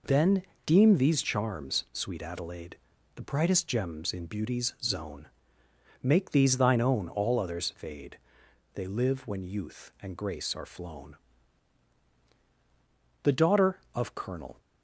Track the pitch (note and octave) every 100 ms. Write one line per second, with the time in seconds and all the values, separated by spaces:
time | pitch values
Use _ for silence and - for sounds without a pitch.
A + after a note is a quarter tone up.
0 | - C3+ F3 G3 - _ - E3+ A3 F3
1 | C3+ D3+ - A2+ A2 F2 C#2 - - -
2 | - E2+ D#2+ F2 E2+ F2 E2+ - _ _
3 | _ - - C#3+ E3+ F3+ - A#2 F2 D#2
4 | D#2+ F#2 E2+ G#2 G#2+ B2 A#2+ - - E2
5 | D#2+ C#2+ D2+ _ _ _ _ _ _ _
6 | B2+ E3 - C#3+ C3+ B2+ B2+ B2 A#2+ A#2+
7 | F2 G2+ G#2 B2 F2+ E2+ - - E2 D2
8 | C#2+ - _ _ _ _ _ - F#2+ G#2
9 | B2+ C3 - G2 F#2 G2+ D2+ - - _
10 | G2 F2+ G#2 D#2 - - D2+ - F2 D2
11 | C#2+ D2 _ _ _ _ _ _ _ _
12 | _ _ _ _ _ _ _ _ _ _
13 | _ _ D3 C3 D#3+ G3+ F#3+ F#3 _ -
14 | A#2+ - - F2 B1+ - _ _